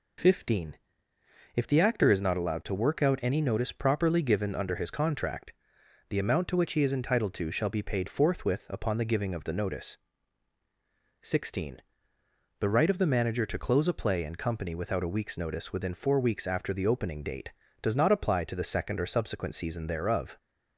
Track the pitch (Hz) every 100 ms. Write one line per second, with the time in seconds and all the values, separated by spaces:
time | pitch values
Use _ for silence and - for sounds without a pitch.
0 | _ - 180 190 - 104 80 - _ _
1 | _ _ _ _ - - - 147 202 -
2 | 135 98 98 90 87 80 - 98 123 -
3 | 139 131 123 147 147 110 123 - 135 143
4 | 165 170 135 101 104 85 95 90 87 -
5 | 160 151 80 80 - _ _ _ _ _
6 | _ 98 101 147 180 180 170 156 139 135
7 | 120 123 104 - 82 - 101 104 - 101
8 | 92 - 156 175 101 92 - 98 - 110
9 | 110 110 98 87 78 87 101 69 - -
10 | _ _ _ _ _ _ _ _ _ _
11 | _ _ - 151 - - 76 64 _ _
12 | _ _ _ _ _ _ 101 110 165 180
13 | 175 123 117 113 110 92 - 131 156 -
14 | 110 92 78 82 123 113 90 82 87 92
15 | 87 104 - - 82 78 - 92 95 87
16 | 135 139 123 104 92 92 - 95 98 123
17 | 92 76 73 67 - _ _ _ 113 117
18 | 170 208 - 92 - 90 - 90 - 101
19 | 87 120 110 - - - 82 85 80 80
20 | 95 104 65 - _ _ _